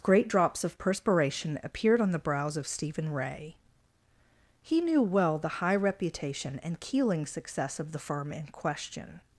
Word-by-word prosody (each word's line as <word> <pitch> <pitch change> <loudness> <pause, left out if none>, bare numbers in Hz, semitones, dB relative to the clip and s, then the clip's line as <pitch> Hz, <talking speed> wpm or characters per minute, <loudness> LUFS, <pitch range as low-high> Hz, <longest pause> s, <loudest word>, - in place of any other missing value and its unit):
Great 205 +3 +6
drops 190 -6 +3
of 175 -1 -4
perspiration 170 - +1
appeared 225 +1 +3
on 200 -4 +3
the 165 - +1
brows 150 0 -2
of 145 - -4
Stephen 155 +2 -4
Ray. 150 +4 -6 1.0
He 325 +1 +1
knew 320 -5 +4
well 185 -6 +3
the 160 0 -4
high 180 +3 +4
reputation 165 -8 -2
and 165 0 -6
keeling 210 - +1
success 140 -2 -5
of 160 -1 -6
the 150 - -6
firm 145 -1 -5
in 155 0 -8
question. - - -6
165 Hz, 160 wpm, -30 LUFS, 150-195 Hz, 1.0 s, Great